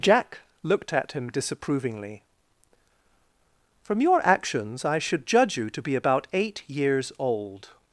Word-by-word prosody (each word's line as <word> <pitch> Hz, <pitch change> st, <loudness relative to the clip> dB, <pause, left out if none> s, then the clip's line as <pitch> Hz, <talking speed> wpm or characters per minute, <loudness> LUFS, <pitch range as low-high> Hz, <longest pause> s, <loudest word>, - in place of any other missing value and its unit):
Jack -, -, +4 dB, 0.2 s
looked -, -, 0 dB
at -, -, 0 dB
him 130 Hz, -5 st, -7 dB
disapprovingly. 120 Hz, -6 st, -4 dB, 1.6 s
"From 210 Hz, +3 st, -2 dB
your 350 Hz, +3 st, +5 dB
actions 125 Hz, -, +1 dB
I 150 Hz, +1 st, +1 dB
should 160 Hz, -2 st, -2 dB
judge 230 Hz, -, +5 dB
you 110 Hz, -3 st, -3 dB
to -, -, -8 dB
be 140 Hz, -3 st, -1 dB
about 130 Hz, +1 st, +1 dB
eight 195 Hz, +1 st, -2 dB
years 135 Hz, -2 st, 0 dB
old." 105 Hz, -6 st, -4 dB
135 Hz, 135 wpm, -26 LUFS, 120-180 Hz, 1.6 s, your